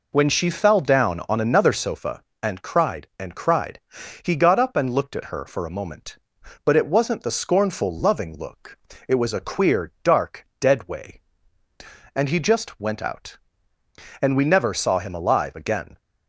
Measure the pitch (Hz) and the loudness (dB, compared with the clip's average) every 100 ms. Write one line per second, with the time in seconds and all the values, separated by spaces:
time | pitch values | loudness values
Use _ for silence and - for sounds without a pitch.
0 | _ 143 147 - 175 - 208 214 139 135 | _ 2 2 2 -2 2 4 4 4 4
1 | 107 85 - 110 113 165 175 110 98 80 | 4 -2 -2 -2 2 4 4 0 -4 -6
2 | 73 - _ _ 110 92 - 175 151 80 | -8 -10 _ _ -8 -6 -2 0 0 -4
3 | - - 92 - - 165 76 - _ - | -14 -14 -14 -6 0 0 -2 -14 _ -20
4 | - - - 156 170 196 254 - 131 123 | -18 -10 -4 4 4 4 0 0 0 -2
5 | 131 - - 76 69 - 82 92 95 73 | -2 -10 -8 -10 -8 -8 -6 -6 -8 -12
6 | - - _ _ - - - 147 - 196 | -16 -20 _ _ -20 -4 2 2 4 0
7 | 233 233 117 - - 185 202 - 98 82 | 0 -4 -4 -6 0 2 2 -2 -4 0
8 | 185 160 85 76 71 - - - _ - | 0 0 -6 -8 -12 -12 -20 -20 _ -20
9 | - 131 117 101 - - 190 110 85 _ | -2 0 0 -4 -6 0 2 2 -2 _
10 | 170 143 90 - _ _ 135 135 - 78 | 2 4 2 -10 _ _ 2 2 0 -12
11 | - - _ _ _ _ _ _ - - | -12 -20 _ _ _ _ _ _ -20 -20
12 | - - 143 175 147 226 - - 104 107 | -8 -2 0 0 2 0 0 -6 -6 -4
13 | 60 - - - _ _ _ _ _ - | -8 -8 -16 -20 _ _ _ _ _ -20
14 | - - 135 135 143 185 117 92 117 92 | -20 -2 0 2 2 2 2 -2 0 0
15 | 98 87 90 123 71 80 80 104 - - | -2 -4 0 0 0 -8 -4 -4 -6 -20
16 | _ _ | _ _